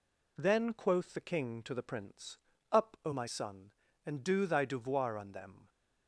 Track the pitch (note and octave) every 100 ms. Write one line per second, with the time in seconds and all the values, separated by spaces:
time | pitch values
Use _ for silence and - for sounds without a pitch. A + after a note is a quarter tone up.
0 | _ _ _ - E3 A3 A#3 A3+ G#3 F3+
1 | - E3+ - E3+ B2 A2+ - B2 - A#2
2 | G2 - - - _ _ _ A3 G#3+ -
3 | D#3+ C#3 A#2+ - A2 G2 G2 _ _ _
4 | - D3 B2 G3 G3 D#3 C3+ C3 A#2+ C#3
5 | B2 G#2+ G2+ G2 G2 G2+ - _ _ _